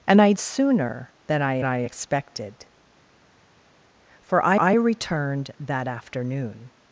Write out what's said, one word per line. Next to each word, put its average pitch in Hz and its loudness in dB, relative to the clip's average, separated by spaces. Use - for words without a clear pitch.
And 202 8
I 208 6
sooner 151 -2
than 151 0
I 135 -2
I 127 -2
expected, 117 -8
for - 2
I 190 4
I 185 4
returned 160 -2
that 131 -6
afternoon. 123 -8